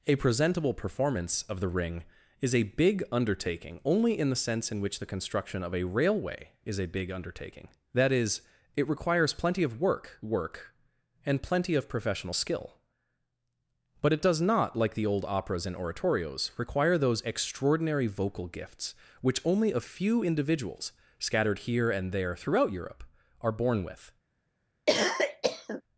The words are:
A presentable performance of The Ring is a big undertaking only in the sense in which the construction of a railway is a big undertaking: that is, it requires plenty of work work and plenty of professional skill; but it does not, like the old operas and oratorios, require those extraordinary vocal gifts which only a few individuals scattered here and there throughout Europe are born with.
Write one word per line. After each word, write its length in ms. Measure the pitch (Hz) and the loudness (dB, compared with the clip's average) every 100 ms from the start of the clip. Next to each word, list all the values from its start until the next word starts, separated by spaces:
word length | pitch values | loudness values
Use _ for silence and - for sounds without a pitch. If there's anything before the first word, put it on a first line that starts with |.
| - | 2
A 80 | |
presentable 580 | 139 135 117 160 175 147 | 2 4 4 2 2 0
performance 680 | 110 98 - 143 110 87 - | -2 -6 -2 0 0 -2 -4
of 160 | - 95 | -4 -4
The 80 | 92 | -2
Ring 380 | 90 85 85 - _ _ _ | 0 -2 -6 -12 _ _ _
is 160 | 131 | 0
a 80 | 123 | 2
big 400 | 107 - 170 202 - | 2 2 2 2 -2
undertaking 680 | 123 113 98 92 82 80 80 | 0 0 0 -2 -6 -8 -6
only 320 | 135 196 233 214 | 0 2 2 2
in 140 | 143 | 0
the 40 | |
sense 360 | 123 - 113 113 | 0 -2 -2 -2
in 100 | 104 | -2
which 160 | 101 - | -4 -4
the 80 | |
construction 560 | - 98 - 104 - 98 | -6 -6 -4 -4 -4 -6
of 140 | 87 | -2
a 80 | 90 | -2
railway 720 | 90 101 175 214 92 - - _ | 0 0 2 0 -4 -10 -16 _
is 140 | - 98 | -6 -4
a 80 | 90 | -2
big 240 | 95 90 | -4 -4
undertaking: 580 | 92 90 - - - - _ _ | -8 -10 -12 -14 -14 -20 _ _
that 180 | 120 135 | 2 4
is, 360 | 131 110 - _ _ _ | 4 2 -2 _ _ _
it 160 | - 139 | -2 0
requires 460 | 147 175 170 147 | 0 2 2 2
plenty 260 | - 170 180 | 2 0 2
of 180 | 151 113 | -2 0
work 380 | 180 - - - | 0 0 -6 -12
work 540 | 110 107 80 - - _ _ _ _ _ | -2 -2 -2 -10 -18 _ _ _ _ _
and 200 | - 139 | -2 -2
plenty 320 | - 180 180 | 0 0 2
of 120 | 151 - | -2 -2
professional 460 | 117 110 98 92 | -4 -2 -4 -4
skill; 460 | 87 - 165 - _ _ _ _ _ _ _ _ _ _ _ _ _ | -4 -2 -4 -6 _ _ _ _ _ _ _ _ _ _ _ _ _
but 120 | 151 | 2
it 80 | 151 | 4
does 200 | 190 160 | 2 4
not, 360 | 175 220 120 110 | 2 2 0 0
like 180 | 113 | 0
the 100 | - | 2
old 200 | 104 101 | 0 0
operas 420 | 92 98 - 90 90 | 0 -2 -2 -4 -4
and 80 | |
oratorios, 760 | 90 87 85 180 120 80 67 - - | -4 -6 -2 0 0 -2 -6 -8 -6
require 400 | 120 143 156 175 | -4 2 2 4
those 240 | 131 113 | 4 2
extraordinary 840 | 117 - - - 139 160 160 147 117 | -2 -4 -6 0 2 2 2 0 0
vocal 400 | 98 101 - 90 | 0 -2 -2 -8
gifts 480 | - - - - - - - | -10 -12 -12 -12 -12 -20 0
which 240 | 127 127 | 0 2
only 280 | 160 196 220 | 2 4 4
a 80 | 123 | 0
few 420 | - - 196 233 | -4 -2 2 2
individuals 680 | 190 151 143 165 101 - - _ _ _ | 2 0 2 0 -2 -8 -12 _ _ _
scattered 480 | - 110 107 98 - | -2 2 2 2 0
here 240 | 117 117 | 2 2
and 220 | 98 92 | 2 0
there 240 | 95 92 87 | 0 -2 -2
throughout 340 | - 196 269 | 0 2 2
Europe 320 | 92 85 - - _ _ _ | 0 -8 -14 -18 _ _ _
are 180 | 117 110 | -4 0
born 240 | 123 113 | 2 2
with. 300 | 87 - - _ _ _ _ _ _ _ - - 370 - - - - - - - _ | -2 -10 -20 _ _ _ _ _ _ _ 2 4 2 2 -2 0 -2 -2 -10 -12 _